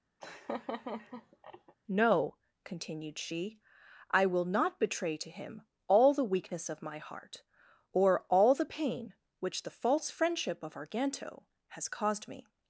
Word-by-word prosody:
"No," 210 +2 +4 0.3
continued 155 -4 -9
she, 185 +7 -6 0.5
"I 190 +1 +6
will 180 -1 +1
not 215 - +1
betray 180 - -1
to 165 - -8
him 205 +4 -12 0.2
all 245 +9 +8
the 280 -1 +1
weakness 185 -5 -3
of 155 -1 -8
my 155 -1 -8
heart, 150 - -14 0.5
or 185 0 +4
all 205 +9 +7
the 320 - -1
pain 245 -9 -5 0.2
which 185 0 -4
the - - -9
false 280 +5 +1
friendship 325 - -1
of 155 - -10
Arganto 235 - -5 0.2
has - - -6
caused 210 -1 -2
me." - - -15
195 Hz, 130 wpm, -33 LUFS, 170-240 Hz, 0.5 s, all